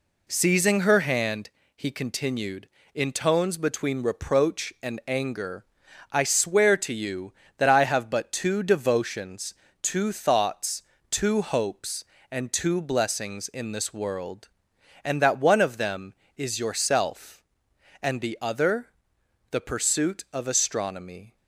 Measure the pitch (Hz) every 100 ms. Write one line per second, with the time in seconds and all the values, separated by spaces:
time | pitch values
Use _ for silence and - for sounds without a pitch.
0 | _ _ _ - 180 180 185 202 185 208
1 | 143 123 110 107 104 _ _ _ 143 -
2 | 127 - 139 123 101 95 - _ _ -
3 | 139 - 160 165 185 170 156 - 147 135
4 | 120 110 - 135 147 - - - 127 117
5 | - 131 135 110 95 92 _ _ _ -
6 | - 139 135 - 175 196 208 196 - 113
7 | 104 92 95 _ _ _ 135 135 135 135
8 | 113 117 - - 185 196 190 180 123 120
9 | 117 - 95 95 - - _ _ - 185
10 | 214 - - 117 104 - - - _ _
11 | _ - 208 214 185 131 104 - - -
12 | - _ _ 131 127 - 170 175 151 127
13 | 110 - 104 101 - 127 113 107 - 107
14 | 101 95 90 98 - _ _ _ _ -
15 | 143 143 139 127 147 214 165 117 107 95
16 | 95 _ _ - 135 110 113 - - 135
17 | 90 - - - _ _ _ _ _ -
18 | 139 127 117 - 117 113 160 226 240 _
19 | _ _ _ _ _ 123 - 120 - -
20 | 160 196 - 135 123 123 - 113 98 92
21 | 90 90 107 _